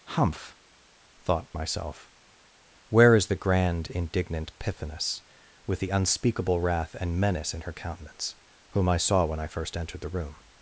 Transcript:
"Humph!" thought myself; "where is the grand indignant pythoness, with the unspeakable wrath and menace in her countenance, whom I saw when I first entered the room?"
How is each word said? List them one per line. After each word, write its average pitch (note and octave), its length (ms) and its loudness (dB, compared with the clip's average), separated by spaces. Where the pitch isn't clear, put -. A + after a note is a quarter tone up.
"Humph!" - 520 -2
thought D#2+ 300 -2
myself; D#2+ 580 -8
"where A#2 260 10
is G#2 120 4
the F#2+ 80 0
grand F2+ 540 2
indignant E2+ 680 -2
pythoness, - 640 -6
with F#2+ 140 -2
the F#2+ 100 -2
unspeakable F#2+ 680 0
wrath E2+ 400 0
and F2 180 -2
menace F#2 360 0
in D#2+ 80 -8
her E2+ 120 -10
countenance, - 640 -10
whom F2+ 180 2
I F2 80 2
saw F2+ 280 2
when D#2 140 -2
I D#2 80 -6
first D#2+ 300 -8
entered E2 240 -8
the D#2+ 80 -8
room?" D#2 300 -8